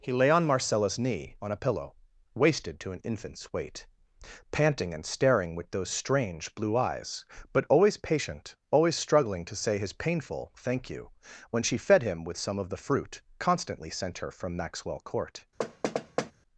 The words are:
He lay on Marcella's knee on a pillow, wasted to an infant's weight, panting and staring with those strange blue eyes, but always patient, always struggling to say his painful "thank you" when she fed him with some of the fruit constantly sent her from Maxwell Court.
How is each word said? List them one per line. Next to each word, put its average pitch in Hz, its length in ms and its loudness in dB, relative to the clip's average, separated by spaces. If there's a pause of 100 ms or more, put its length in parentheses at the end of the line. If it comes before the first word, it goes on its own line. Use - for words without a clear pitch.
He - 80 -4
lay 131 200 6
on 165 160 6
Marcella's 110 500 2
knee 110 460 -2
on 104 80 -6
a 104 60 -2
pillow, 85 400 -4 (380)
wasted 117 480 0
to 95 100 -8
an 90 120 -8
infant's 104 520 -8
weight, - 320 -8 (640)
panting 139 420 2
and 78 140 -8
staring 101 480 2
with 85 160 -8
those 95 180 -4
strange 107 680 -2
blue 107 200 -2
eyes, 87 480 -4 (280)
but 131 180 4
always 185 260 8
patient, - 600 -4 (160)
always 160 240 6
struggling 104 500 2
to - 80 -10
say 104 240 0
his 98 140 -4
painful 160 680 -4
"thank 123 320 -4
you" 62 220 -10 (400)
when 117 100 2
she 117 160 0
fed 190 240 6
him 85 220 -2
with 85 140 -6
some 101 200 -4
of 92 120 -4
the 95 140 -8
fruit - 380 -2 (160)
constantly 101 520 -2
sent 90 280 -6
her 78 140 -8
from 90 240 -8
Maxwell 82 420 -6
Court. - 480 -8 (1120)